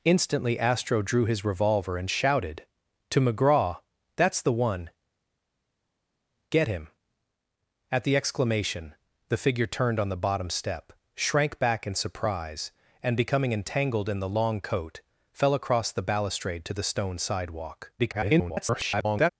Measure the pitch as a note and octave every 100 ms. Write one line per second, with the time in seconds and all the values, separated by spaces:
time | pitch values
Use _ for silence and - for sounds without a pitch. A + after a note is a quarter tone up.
0 | E3 F3+ - C#3 A#2+ A#2 A#2 B2 - A2+
1 | G2+ B2 A2+ A2 G2+ F#2+ G#2+ G#2 F#2+ F2+
2 | F#2 - C3+ C#3+ F2 D#2 - _ _ _
3 | _ C#3+ B2 G#2+ C3+ D3 F#2 E2+ _ _
4 | _ - F3+ - D3 A#2 A#2+ F#2 E2 _
5 | _ _ _ _ _ _ _ _ _ _
6 | _ _ _ _ _ D#3 C#3+ F2 D#2 _
7 | _ _ _ _ _ _ _ _ _ B2+
8 | C#3 C#3 - - A#2+ A2 G2 F2 D#2 -
9 | _ _ _ - C#3 A#2+ A2+ - B2 A2
10 | G2+ F#2 G2 G2 F2+ - - E2 _ -
11 | _ - - D3 D3 - B2 A2+ G#2 F#2+
12 | G2 - A2 F#2 D#2+ D#2 - _ _ _
13 | B2 A#2 A#2 C#3 C3 G#2+ - C#3 C#3 A2+
14 | G#2 G2 F#2+ G#2 A2+ A2 - G2+ D#2+ -
15 | _ _ _ - C#3 C#3 - A#2+ A2 -
16 | F#2+ G#2 G2+ - G2+ E2+ - G#2 F#2+ -
17 | G2 F2+ - G2 F2 D#2+ D#2+ - - _
18 | A#2+ G2+ F#2+ D#3+ E2+ D#2+ - - - G2+
19 | G#2+ G#2 E3